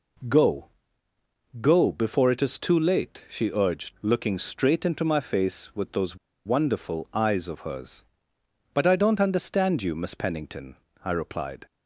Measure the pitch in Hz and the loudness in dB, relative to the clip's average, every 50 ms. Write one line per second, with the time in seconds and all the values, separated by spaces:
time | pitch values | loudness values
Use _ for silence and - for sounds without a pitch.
0 | _ _ _ _ 127 117 127 151 143 104 73 69 - _ _ _ _ _ _ _ | _ _ _ _ -6 4 4 6 6 6 2 -2 -10 _ _ _ _ _ _ _
1 | _ _ _ _ _ _ _ _ _ _ - 117 113 143 165 180 156 101 80 - | _ _ _ _ _ _ _ _ _ _ -14 -2 2 4 4 6 4 2 2 0
2 | 113 110 - 139 131 127 127 - 139 131 - - - - 175 165 156 170 190 156 | -4 0 2 2 4 4 4 2 0 -2 -2 -4 0 2 2 2 4 2 0 0
3 | - - _ - - - - - 113 101 - 104 101 92 82 76 - - _ _ | -2 -4 _ -20 -20 -18 -4 -2 -2 -2 2 2 2 0 0 -4 -8 -14 _ _
4 | - 107 117 117 - 110 98 90 - - - - - 131 160 165 - 180 156 - | 0 0 0 0 0 -2 -2 -2 -4 -8 -4 0 2 2 2 2 0 -4 -2 0
5 | 160 160 151 147 135 - - 98 95 95 - - - - _ 104 98 - - 101 | -2 0 0 -2 -2 0 0 0 0 0 -2 -4 -8 -8 _ -6 -6 -4 -2 -2
6 | 95 87 87 95 _ _ _ _ _ 98 120 143 156 139 113 92 - - 85 80 | -2 -2 -6 -12 _ _ _ _ _ -2 0 0 2 0 -2 -4 -4 -6 -6 -6
7 | - _ - 110 110 107 104 95 80 85 78 - - 80 69 65 64 - - - | -6 _ -2 0 0 2 0 0 -4 -6 -10 -10 -8 -8 -8 -8 -10 -12 -14 -14
8 | _ _ _ _ _ _ _ _ _ _ _ _ _ _ _ 143 139 180 185 175 | _ _ _ _ _ _ _ _ _ _ _ _ _ _ _ 2 4 4 4 4
9 | 202 220 220 202 196 196 185 180 - - - 196 190 190 180 127 101 90 78 80 | 4 2 2 2 0 0 0 -2 -2 0 0 0 2 2 0 0 0 -2 -2 -2
10 | 87 - - _ - 95 85 78 76 - - 76 67 65 64 _ _ _ _ _ | -4 -6 -4 _ -4 -4 -4 -4 -8 -10 -12 -12 -12 -12 -18 _ _ _ _ _
11 | - 92 87 85 78 _ - 85 71 67 69 65 - _ _ _ _ | -6 -4 -4 -4 -4 _ -6 -8 -6 -6 -10 -12 -18 _ _ _ _